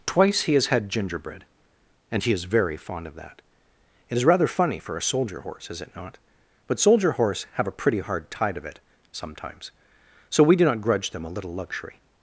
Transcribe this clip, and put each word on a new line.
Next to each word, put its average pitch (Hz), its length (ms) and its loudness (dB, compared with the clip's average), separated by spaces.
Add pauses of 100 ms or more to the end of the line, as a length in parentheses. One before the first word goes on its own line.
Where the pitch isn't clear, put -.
Twice 196 360 4
he 156 120 0
has 139 140 4
had 107 220 0
gingerbread 90 560 -6 (640)
and 110 120 -2
he 117 100 2
is 87 100 -2
very 90 340 0
fond 82 300 -10
of 76 80 -14
that. 78 260 -18 (680)
It 120 80 -2
is 123 80 0
rather 170 220 6
funny 139 320 -2
for 82 200 -8
a 85 40 -6
soldier 110 400 -4
horse, - 300 -12
is 85 120 -10
it - 160 -12
not? 92 200 -12 (520)
But - 100 -2
soldier 202 340 4
horse 104 420 0
have 110 120 0
a 95 60 -4
pretty 117 280 0
hard 90 300 -6
tide 101 280 -2
of 73 80 -10
it, - 140 -12 (300)
sometimes, - 640 -12 (560)
so - 160 4
we 170 120 8
do 175 100 4
not 117 160 0
grudge 101 300 0
them 80 120 -8
a 82 60 -8
little 92 240 -8
luxury. - 460 -10 (220)